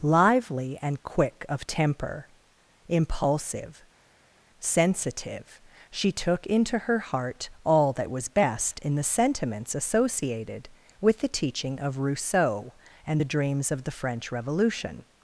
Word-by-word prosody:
Lively 160 - +4
and 145 -2 -4
quick - - -1
of 145 -2 -5
temper, 150 -3 -2 0.6
impulsive, 150 -3 -1 0.8
sensitive, 180 +4 0 0.3
she 200 -2 +1
took 175 0 -1
into 230 +2 +2
her 230 +2 +1
heart 125 -9 -5 0.2
all 155 -3 +6
that - - -4
was 130 -1 -4
best 165 - +2
in 145 0 0
the 145 - 0
sentiments 130 - +1
associated 140 - -1 0.3
with 220 +2 +5
the - - 0
teaching 135 - -3
of 140 -1 -4
Rousseau 140 0 0 0.3
and 155 +1 0
the 155 - +3
dreams 140 0 0
of 130 -4 -4
the 155 - -4
French 125 -3 -5
Revolution. 150 - -1
145 Hz, 125 wpm, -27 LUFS, 130-185 Hz, 0.8 s, all